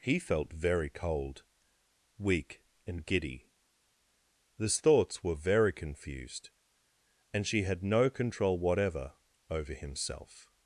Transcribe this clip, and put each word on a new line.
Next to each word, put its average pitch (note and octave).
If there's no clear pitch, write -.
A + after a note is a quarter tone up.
He C#3
felt D#2
very D#2+
cold, C#2+
weak, F#2+
and E2+
giddy; D2+
his G#2+
thoughts C#3
were E2+
very F#2+
confused, C#2
and G#2
she G#2
had F#2
no A2
control G#2+
whatever F2
over D2+
himself. -